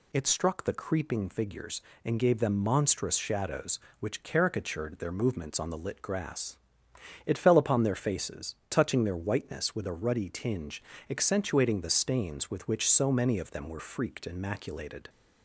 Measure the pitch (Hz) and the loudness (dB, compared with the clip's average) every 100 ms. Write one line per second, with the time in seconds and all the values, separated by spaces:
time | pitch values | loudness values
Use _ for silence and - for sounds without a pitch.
0 | _ 139 135 - 185 185 - - - 160 | _ -2 0 2 2 2 -4 -4 0 0
1 | 147 113 95 - 104 - - - - - | 0 -2 -2 -2 -4 -6 -10 -10 -12 -10
2 | 117 113 123 117 113 101 101 139 143 - | -2 2 4 4 2 2 4 4 4 0
3 | 90 - - 104 95 67 - - - _ | 0 -2 -2 -2 -2 -6 -6 -10 -10 _
4 | 104 - - 160 180 - - 80 78 78 | -6 -6 0 2 2 0 -6 -6 -6 -6
5 | 85 92 123 87 78 - 82 80 87 - | -6 0 0 0 -6 -6 -4 -4 -6 -8
6 | - 95 85 - - - _ _ _ - | -6 -4 -4 -10 -12 -14 _ _ _ -20
7 | - - - 143 180 170 135 123 110 92 | -20 -10 -2 4 8 8 6 2 2 0
8 | 110 92 - - - - _ - 151 131 | -2 -2 -6 -10 -14 -16 _ 2 4 2
9 | 107 85 87 123 - 127 - 113 95 85 | 2 0 0 -2 -2 -8 -6 -4 -6 -4
10 | 113 120 92 - 117 98 73 - - - | -2 -2 -4 -6 -4 -4 -6 -12 -16 -20
11 | - - - 202 196 143 123 104 82 - | -10 -2 2 0 2 4 4 2 0 0
12 | - 131 90 73 - 98 - 110 - - | 2 0 0 -6 -6 -6 -2 0 2 4
13 | 139 127 123 107 78 73 76 80 - - | 4 4 2 0 -2 -8 -8 -10 -10 -4
14 | 110 - - 90 98 101 - 78 76 73 | -4 -4 -8 -6 -4 -6 -6 -8 -10 -12
15 | - _ _ _ | -16 _ _ _